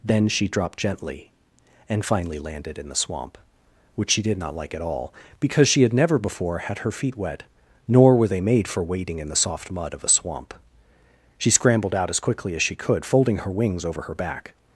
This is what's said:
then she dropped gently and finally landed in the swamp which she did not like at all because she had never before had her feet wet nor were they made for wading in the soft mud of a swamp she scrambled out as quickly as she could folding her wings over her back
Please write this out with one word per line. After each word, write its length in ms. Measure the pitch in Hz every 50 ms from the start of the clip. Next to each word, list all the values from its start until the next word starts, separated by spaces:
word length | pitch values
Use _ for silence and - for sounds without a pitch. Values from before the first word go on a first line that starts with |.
| -
then 240 | 110 110 107 107
she 200 | 107 - - 104
dropped 320 | 95 - 104 90 85 - -
gently 520 | - 104 95 - 82 76 67 69 - _ _ _ _ _ _ _ _ _ _ _ _
and 180 | - 110 107 -
finally 340 | - 113 95 87 82 78 76
landed 400 | 76 78 78 73 76 78 76 73
in 100 | 71 73
the 60 | 65
swamp 420 | - - - 87 69 64 65 - - _ _ _ _ _ _ _ _ _ _ _
which 160 | - 104 -
she 100 | - 113
did 160 | 101 110 104
not 180 | 95 82 78 73
like 180 | 80 76 - -
at 80 | 80
all 320 | 85 85 73 64 64 - _ - - - - _
because 280 | - 139 - 156 143
she 160 | - - 143 127
had 100 | 113 117
never 240 | 123 156 165 160
before 420 | 127 104 95 - - 92 87 85 87
had 200 | - - 101 -
her 120 | - 113
feet 240 | - - - 131 -
wet 280 | 104 95 85 73 - - _ _ _ _ _ _ _ _
nor 280 | - 117 127 131 131 127
were 120 | 120 113
they 140 | 98 98 92
made 260 | 90 110 123 117 95
for 160 | - - 98 87
wading 360 | 82 92 92 92 85 82 80
in 100 | 76 76
the 60 | 78
soft 340 | - - - 80 78 - -
mud 240 | 95 87 82 73 71
of 100 | 71 -
a 60 | -
swamp 440 | - - - 90 76 64 - _ - - _ _ _ _ _ _ _ _ _ _ _ _ _ _ _
she 140 | _ - 117
scrambled 440 | - - - 127 117 113 101 98 101
out 140 | 95 90 85
as 100 | 85 -
quickly 360 | - 131 113 - - 98 85
as 60 | 78
she 140 | - - 95
could 300 | - - - 120 82 -
folding 340 | - - 131 131 123 104 92
her 120 | - 98
wings 340 | 92 98 117 107 92 87 82
over 180 | 85 80 78 -
her 120 | - 82
back 380 | - 90 82 - - _ - _ _ _ _ _